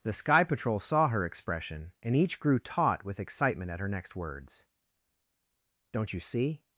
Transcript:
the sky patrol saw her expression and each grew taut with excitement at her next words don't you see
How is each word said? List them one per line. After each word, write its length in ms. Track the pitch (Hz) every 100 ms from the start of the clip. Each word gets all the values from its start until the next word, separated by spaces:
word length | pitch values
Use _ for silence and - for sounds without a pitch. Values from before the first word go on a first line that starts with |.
the 100 | 113
sky 300 | - - 156
patrol 360 | 175 147 123 104
saw 300 | - 151 151
her 160 | 113
expression 640 | 85 - - 82 - 78 80 _
and 140 | 117
each 240 | 131 175 -
grew 180 | 147 127
taut 480 | - - 151 92
with 140 | 98 98
excitement 500 | 98 - 135 90 90
at 100 | 85
her 100 | 98
next 260 | 98 -
words 500 | 95 82 69 65 - _ _ _ _ _ _ _ _ _ _ _ _ _
don't 220 | 110 110
you 80 | 90
see 420 | - 120 135 156 _